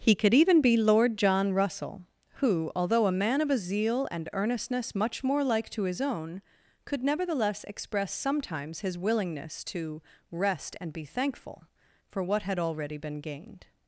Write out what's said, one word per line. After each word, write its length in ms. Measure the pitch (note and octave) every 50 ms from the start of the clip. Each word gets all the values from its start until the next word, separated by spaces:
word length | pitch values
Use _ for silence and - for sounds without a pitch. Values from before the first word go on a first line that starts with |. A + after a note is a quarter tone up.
| -
He 120 | A#3 G#3
could 180 | - - G3+ G#3+
even 280 | C#4 E4 F#4 F4 D#4+
be 160 | B3+ B3 A#3
Lord 380 | A3+ G#3+ G#3+ G#3+ A3 A#3 B3 A3
John 380 | G3+ G#3 G3 F#3+ F#3+ G3 G3+ F#3
Russell, 480 | F#3+ G3 F#3+ - - D3 C#3 A2+ - F3+ _ _ _ _ _ _
who, 340 | - C#4+ B3 F#3+ E3 D#3+ D#3 -
although 300 | F3+ F3+ F3 A3+ A#3 A3
a 60 | F#3+
man 280 | F3+ F#3 G3 A3 B3+ C#4+
of 120 | D#4 C#4+
a 60 | C#4+ A#3
zeal 480 | F3+ F3 G3 G#3 G#3+ A3 A#3 B3+ C4+ -
and 180 | - E3 D#3+ - -
earnestness 640 | F#3+ G3+ A3+ B3 A3 - - B3 B3 A#3+ - -
much 280 | F#3+ G3+ A#3+ - - -
more 200 | C4 C#4 D4 C#4+
like 260 | C4 A3+ A3 A3+ -
to 140 | - A3 G3
his 180 | F#3 F3+ F#3
own, 400 | C4 C#4+ A#3 E3 D#3 E3 E3 G3 _ _ _ _ _ _ _ _ _
could 180 | - C#4+ B3 B3
nevertheless 600 | C#4 D4 D#4 F#4 F4 D#4+ C4 A3 G#3 G3 - -
express 460 | - G#3+ - - - - G3+ G3 F#3+
sometimes 680 | - - - C#4 C#4+ D4+ - - F3 C#3+ C#3+ D#3 E3 -
his 180 | - F#3+ F3
willingness 680 | F3 F3 G#3 A#3 A3+ F#3+ F3 D#3+ C#3+ - D3+ - -
to" 380 | - - - F3 E3 D#3 D3+ D3+ _ - - _ _ _
rest 460 | F3 E3 F#3+ G3+ F#3 C#3+ - - - -
and 140 | F3+ E3
be 120 | D3 D#3+ D#3
thankful" 600 | - - A#3+ C4+ C#4+ - - - - - - E3 _ _ _ _ _ _ _ _ _
for 140 | - G3
what 200 | F3+ F3 G3+ G#3
had 180 | - F#3 F#3+ F3
already 360 | E3+ E3 D#3 D3+ D3 C#3+ D3+
been 220 | D3 D3+ D3+ D3 D3+
gained. 480 | D3 D#3 D3 C#3 E3+ - - F3+ - _ _ _ _